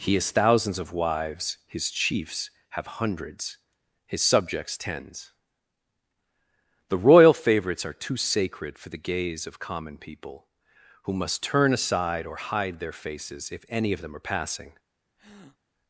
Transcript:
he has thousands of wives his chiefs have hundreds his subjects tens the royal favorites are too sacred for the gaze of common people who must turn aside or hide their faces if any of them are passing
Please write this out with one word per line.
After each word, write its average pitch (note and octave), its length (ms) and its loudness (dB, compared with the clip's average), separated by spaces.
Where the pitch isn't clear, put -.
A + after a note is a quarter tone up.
he F#2+ 140 0
has F2+ 160 -2
thousands A2 480 4
of E2 140 -8
wives D#2+ 720 -4
his - 240 -6
chiefs - 580 -4
have - 280 -8
hundreds F2+ 600 -6
his - 160 -4
subjects E2+ 520 0
tens - 560 -10
the G2 80 0
royal D#3 380 10
favorites F#2 500 0
are D#2 80 -8
too - 240 -6
sacred - 600 -2
for - 100 -16
the D#2+ 80 -10
gaze F2 480 -4
of D#2+ 140 -14
common D#2 400 -8
people C#2+ 480 -16
who G2 100 -4
must F2+ 300 -4
turn C#3+ 280 4
aside F2 540 0
or D#2 220 -10
hide F#2+ 320 -4
their E2 120 -6
faces D2 600 -10
if E2+ 180 -12
any A2 240 0
of D#2+ 80 -4
them D#2 140 -12
are - 100 -14
passing D#2 480 -6